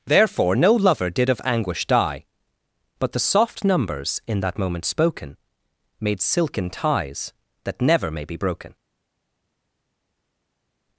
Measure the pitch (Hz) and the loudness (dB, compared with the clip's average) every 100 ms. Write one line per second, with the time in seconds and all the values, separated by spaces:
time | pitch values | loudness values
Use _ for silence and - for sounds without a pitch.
0 | - 156 214 - 90 104 180 233 190 151 | 4 4 4 2 2 4 4 4 2 2
1 | 90 107 123 123 - 117 92 85 - 123 | 0 0 0 0 0 -2 -2 -4 2 2
2 | 85 71 _ _ _ _ _ _ _ _ | 2 -4 _ _ _ _ _ _ _ _
3 | 127 120 - 196 226 - 196 180 95 69 | -4 -2 0 2 0 0 0 2 0 -4
4 | 69 - - 104 95 95 95 87 - - | -6 -8 -4 -2 -2 -2 -4 -2 -4 0
5 | 165 - 73 - _ _ _ _ _ _ | 0 0 -14 -16 _ _ _ _ _ _
6 | 107 104 - - 165 - 90 - 156 123 | -2 -2 -2 0 0 -2 -6 -2 -2 0
7 | 71 69 - _ _ _ - - 127 165 | -4 -10 -14 _ _ _ -10 -2 2 2
8 | 92 78 73 82 95 82 - - _ _ | 0 -6 -8 -4 -4 -4 -10 -20 _ _
9 | _ _ _ _ _ _ _ _ _ _ | _ _ _ _ _ _ _ _ _ _
10 | _ _ _ _ _ _ _ _ _ | _ _ _ _ _ _ _ _ _